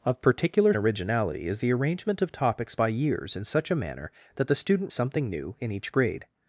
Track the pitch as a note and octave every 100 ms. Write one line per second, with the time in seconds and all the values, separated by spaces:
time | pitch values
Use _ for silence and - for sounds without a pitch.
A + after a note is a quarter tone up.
0 | - - C#3 - E3+ - G#3 A2 A2 G#2
1 | F#2 A#2 G2 C#2+ E2 G#2 B2 B2 C#3+ F3+
2 | - G3+ F#3 - B2+ - A2+ - A2+ A2+
3 | D3 G#2+ C#2+ F#2 G#2 D#3 - E3+ E2+ B1+
4 | D2 _ - - C3+ C#3+ - G3 F#3+ -
5 | B2 D3+ B2+ E2 C#2+ - A#2+ G2+ - C3+
6 | A#2 F2+ - _